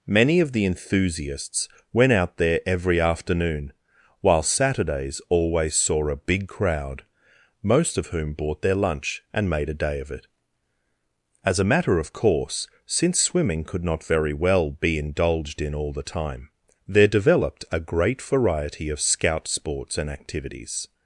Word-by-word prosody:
Many 120 - +5
of 165 -5 +2
the 110 -5 +1
enthusiasts 90 -6 -2 0.3
went 125 +3 +6
out 90 -6 +2
there 85 0 +2
every 90 -2 +1
afternoon, 85 -3 -1 0.5
while 80 - +5
Saturdays 80 - 0
always 85 -2 +1
saw 75 -1 +3
a 70 - -2
big 90 +7 -2
crowd, 70 -7 -3 0.6
most 155 +10 +3
of - - -2
whom 75 -3 -5
bought 75 0 -5
their 95 - +2
lunch 95 -8 -2
and 105 -3 0
made 75 -2 -2
a - - -3
day 75 -1 -3
of 65 - -11
it. - - -12 1.2
As - - +1
a - - +4
matter - - +3
of - - -4
course, - - 0 0.2
since 175 +2 +2
swimming 155 - +2
could 85 +3 -7
not 80 -2 -3
very 75 -2 0
well 90 0 +2
be 80 +3 0
indulged 80 +1 -2
in 75 -1 -4
all 75 0 -4
the 70 0 -8
time, 75 -4 -7 0.4
there 105 +2 +7
developed 105 -1 +2
a 80 - -1
great 85 +10 -1
variety 80 - -1
of 75 0 -5
scout - - +2
sports 70 - -4
and 75 - -3
activities. 70 - -8
80 Hz, 155 wpm, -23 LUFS, 75-95 Hz, 1.2 s, there